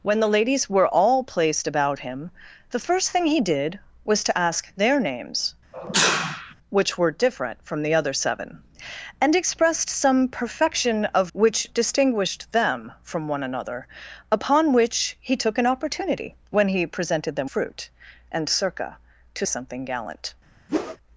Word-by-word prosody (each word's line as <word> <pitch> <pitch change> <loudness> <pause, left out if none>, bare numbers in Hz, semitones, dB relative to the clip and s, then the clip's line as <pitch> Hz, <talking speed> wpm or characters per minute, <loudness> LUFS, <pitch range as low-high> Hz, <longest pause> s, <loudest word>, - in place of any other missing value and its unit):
When 210 +2 +2
the 215 -1 +3
ladies 255 +5 +2
were 195 -1 +4
all 260 +1 +4
placed 160 -8 0
about 145 -2 0
him, 140 +5 -10 0.4
the 245 - -2
first 360 - +1
thing 360 -3 +2
he 310 +1 +3
did 160 - -1 0.2
was 215 -1 +2
to - - +1
ask 170 -1 0
their 230 +9 +3
names, - - -2 1.2
which 195 -2 +1
were 170 -2 +2
different 250 +10 -2
from 155 -2 -5
the 155 +1 +1
other 150 -4 +1
seven, - - -3 0.6
and 290 +6 +4
expressed 330 -2 +2
some 260 -2 +3
perfection 240 -3 0
of 190 -3 +1
which 220 +2 +2
distinguished 235 -4 +1
them 215 - 0
from 160 -4 -7
one 145 -1 -3
another: 125 -1 -7 0.5
upon 285 +7 +3
which 250 - +2
he 260 0 -1
took 225 +1 -1
an 245 - +3
opportunity, 305 +8 -2
when 205 -1 +3
he 185 -3 0
presented 160 -3 -3
them 135 - -3
fruit, 135 - -6 0.4
and 160 -2 -4
circa, 190 +2 -1 0.4
to - - -3
something 125 +1 -4
gallant. 125 -4 -7
205 Hz, 145 wpm, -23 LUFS, 155-260 Hz, 1.2 s, were